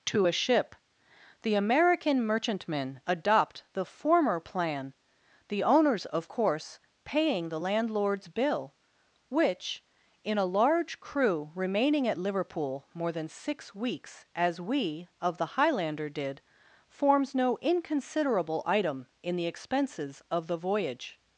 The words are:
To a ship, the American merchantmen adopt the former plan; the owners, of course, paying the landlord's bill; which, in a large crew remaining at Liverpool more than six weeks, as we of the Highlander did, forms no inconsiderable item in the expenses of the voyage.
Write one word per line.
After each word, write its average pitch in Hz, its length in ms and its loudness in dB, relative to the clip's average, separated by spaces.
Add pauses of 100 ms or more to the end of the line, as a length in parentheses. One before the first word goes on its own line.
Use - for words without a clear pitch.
To 202 200 2
a 175 80 4
ship, - 440 0 (640)
the 214 140 0
American 277 680 2
merchantmen 170 800 -2
adopt 180 680 0
the 185 100 -2
former 294 560 2
plan; 151 540 -4 (560)
the 202 120 -2
owners, 262 440 4
of - 260 -4
course, 170 500 -2 (240)
paying 262 460 0
the 160 100 -4
landlord's 202 680 0
bill; 170 480 -2 (540)
which, - 560 -2 (400)
in 214 120 -2
a 196 100 2
large 254 540 2
crew 170 540 0
remaining 226 540 0
at 180 100 -2
Liverpool 175 720 -4
more 170 200 -4
than 160 160 -6
six - 440 -10
weeks, 208 600 -8
as 175 260 0
we 180 480 -2 (120)
of 175 180 -2
the 160 160 -2
Highlander 165 560 0
did, 143 320 -6 (460)
forms 277 440 2
no 254 300 2
inconsiderable 277 1040 0
item 160 400 0 (160)
in 175 140 -2
the 170 100 -2
expenses 170 840 -4
of 165 200 -2
the 170 80 0
voyage. 175 640 -4 (180)